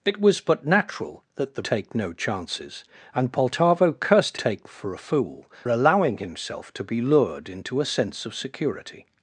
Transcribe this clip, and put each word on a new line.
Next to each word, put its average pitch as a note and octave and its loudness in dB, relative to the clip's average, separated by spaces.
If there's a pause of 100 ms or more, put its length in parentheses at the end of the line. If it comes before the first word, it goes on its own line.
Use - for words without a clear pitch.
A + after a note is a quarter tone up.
It G3+ -2
was G3+ 6
but - 2
natural C#3 0 (120)
that - -4
the - -6
take G#2 -2
no G2+ -2
chances, E2+ -8 (320)
and B2+ 0
Poltavo E3+ 2
cursed - 2
take - -4
for - -8
a F2 -10
fool C3 -2 (200)
allowing C3+ 4
himself - -10
to G#2 -8
be A2+ -2
lured A2 2
into F#2+ -6
a D3 -2
sense - -2
of A2 -10
security. - -8 (180)